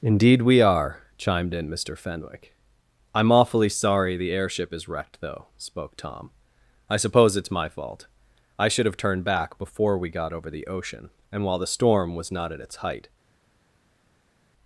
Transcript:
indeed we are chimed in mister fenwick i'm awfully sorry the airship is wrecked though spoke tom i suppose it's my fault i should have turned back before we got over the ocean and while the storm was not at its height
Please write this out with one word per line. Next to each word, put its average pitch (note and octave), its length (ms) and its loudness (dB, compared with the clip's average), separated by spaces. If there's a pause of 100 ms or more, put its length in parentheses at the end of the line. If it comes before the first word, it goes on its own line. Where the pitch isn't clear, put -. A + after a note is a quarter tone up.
indeed A#2 380 6
we B2 200 6
are F2 420 2 (160)
chimed F2 340 -2
in E2 160 -6
mister D#2 260 -8
fenwick - 600 -14 (580)
i'm A2 180 4
awfully A#2 380 4
sorry G2 480 0
the F2 140 -4
airship F#2 420 -4
is D#2+ 140 -12
wrecked - 340 -12
though - 280 -12 (100)
spoke - 360 -14
tom - 360 -14 (580)
i G#2+ 80 0
suppose G#2+ 400 4
it's F#2 140 -6
my E2 180 -4
fault - 380 -14 (500)
i G#2 100 2
should A2 200 2
have F#2+ 100 -2
turned F#2+ 260 -2
back F2+ 360 -4
before G2+ 400 0
we F2 100 -6
got E2 240 -6
over D#2+ 160 -10
the D2+ 160 -12
ocean F#2 460 -10 (180)
and G#2 140 -4
while F#2 140 0
the F2+ 80 -2
storm G2 500 2
was E2+ 160 -8
not E2+ 180 -4
at D#2 120 -12
its - 140 -18
height - 340 -8 (1600)